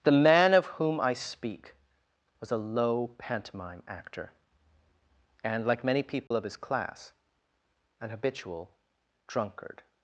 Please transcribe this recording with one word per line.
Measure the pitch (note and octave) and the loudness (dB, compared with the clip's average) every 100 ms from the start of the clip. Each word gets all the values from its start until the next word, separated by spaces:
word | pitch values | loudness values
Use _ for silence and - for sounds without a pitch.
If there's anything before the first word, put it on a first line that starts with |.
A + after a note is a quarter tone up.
'The | - | 6
man | C#3+ D3+ E3 F#3 | 6 8 8 8
of | F#3+ F3+ - | 6 2 -2
whom | D#3+ D#3 | -2 0
I | B2+ | -2
speak | B2 - - A#2 F2+ - _ _ _ _ _ _ _ | -2 -8 -8 -8 -8 -16 _ _ _ _ _ _ _
was | A2+ | -6
a | A2+ | -4
low | G#2+ A2+ A#2 A#2+ A#2+ A#2+ | -2 -2 0 0 -4 -10
pantomime | - A2+ - G2 F2+ F2 - | -6 -6 -6 -12 -12 -14 -14
actor; | F2+ - - E2+ _ _ _ _ _ _ _ _ _ _ _ | -16 -12 -12 -12 _ _ _ _ _ _ _ _ _ _ _
and, | A2+ A2 A2+ | -6 -2 0
like | A#2+ | 0
many | B2+ C3+ | 0 0
people | C3+ C#3 - A2+ | -2 -6 -2 -4
of | |
his | G2+ - | -4 -12
class, | - B2+ F#2+ - - _ _ _ _ _ _ _ _ _ | -6 -6 -6 -12 -20 _ _ _ _ _ _ _ _ _
an | A2+ | -12
habitual | A2 C3+ C3 - E2+ F#2 _ _ _ _ _ - | -6 -6 -6 -10 -12 -12 _ _ _ _ _ -8
drunkard. | B2 G#2 - - - _ _ | -6 -6 -10 -18 -18 _ _